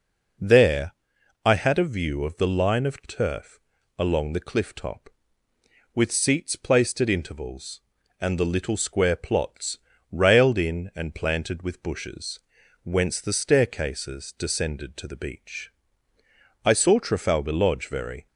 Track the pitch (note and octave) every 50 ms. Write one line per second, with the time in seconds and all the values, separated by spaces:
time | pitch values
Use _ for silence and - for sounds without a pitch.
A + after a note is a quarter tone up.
0 | _ _ _ _ _ _ _ _ G#2+ G2+ A#2 B2+ A#2+ E2 D2 C#2 D2 G2 _ _
1 | _ _ _ _ _ _ _ _ _ A2 A2 - - C3+ C#3 - F3+ D#3+ A#2 G2
2 | E2+ D2+ C#2+ C#2+ C#2+ D#2 D#2+ - F#2+ F#2 F#2+ F2+ F2+ G2 G#2+ B2 C3+ C#3 C3+ -
3 | _ - - - A#2 E2+ C2+ A1 - - - _ _ _ _ _ _ _ _ -
4 | F2+ F2+ E2+ D#2 D2+ D2+ D#2 F2 - - - A#2 G2+ - - - - C2+ G1+ -
5 | _ - _ _ _ _ _ _ _ _ _ _ _ _ _ _ _ _ _ E3+
6 | F3+ F#3 - - - - C3+ - - - - - - - C3 B2 A#2+ - - -
7 | B2+ A2+ G2 F2 D#2+ - D#2 C#2 C#2 B1 C2 C2+ - - - - _ _ _ _
8 | _ _ _ _ F#2+ F#2 F#2 E2+ F2 E2+ F2 F#2 - - A2 - - - - G2
9 | F#2 F2+ E2+ - - - A2+ F2 B1 - _ _ - - - _ _ _ _ _
10 | _ _ - E2 F#2 F#2+ G#2+ A#2+ B2+ C3 A#2+ F#2+ E2 D#2+ E2 E2+ F2 F#2+ _ E2
11 | E2 D#2 - - - D#2+ D#2+ E2 D#2 - F2+ E2 F2+ F2+ E2+ _ - F2 D2+ -
12 | - - - - - - - - _ _ _ _ _ _ _ _ _ F2+ F2 F#2
13 | F#2 F2 - - - G#2+ G2+ - - - D3 C#3 A#2+ - - - D#2 C#2 C2+ -
14 | - C#2 C2+ C2+ - - - _ - - - - E2+ D#2+ D2+ C#2 D2 C2 C2+ -
15 | - C#2+ C#2 C2+ - C#2+ - _ _ - - - - - _ _ _ _ _ _
16 | _ _ _ _ _ _ _ _ _ _ _ _ _ A2 A2+ - - E3+ G3+ A#3
17 | - - A2 F2+ - F#2 E2 D2+ C#2+ C#2+ D2+ E2 G2+ F#2+ D2+ C2 - - C#2+ C2+
18 | A#1+ B1 B1+ C2 _ _ _